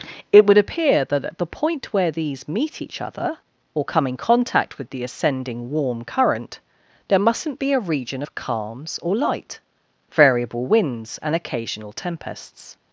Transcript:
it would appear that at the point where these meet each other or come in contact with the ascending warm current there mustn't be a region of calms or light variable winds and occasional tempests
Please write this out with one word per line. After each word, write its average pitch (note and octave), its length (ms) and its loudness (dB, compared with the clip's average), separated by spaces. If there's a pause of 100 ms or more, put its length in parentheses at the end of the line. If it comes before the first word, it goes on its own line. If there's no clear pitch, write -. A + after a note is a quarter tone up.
(300)
it G#3 140 10
would G3+ 120 8
appear G#3 480 2
that C#3+ 200 -2
at - 120 -8
the F3 80 -2
point D4+ 480 -4
where F#3 180 2
these D3+ 360 -6
meet A#3 340 -4
each - 200 -10
other E3 360 -4 (360)
or D3 120 0
come C#3+ 220 0
in B2+ 100 -4
contact A#3+ 600 2
with B2 120 -10
the B2 140 -6
ascending B2+ 680 -4
warm C3 340 -2
current C#3 560 -2 (480)
there F#3+ 120 2
mustn't A3+ 400 0
be C#4 140 0
a C4+ 60 2
region C#3+ 420 -4
of - 140 -10
calms A#2 680 -6
or F3 140 -2
light A3 440 -4 (520)
variable B2 560 4
winds C#3 540 0
and D3+ 140 -2
occasional A2 560 -6
tempests - 840 -10 (160)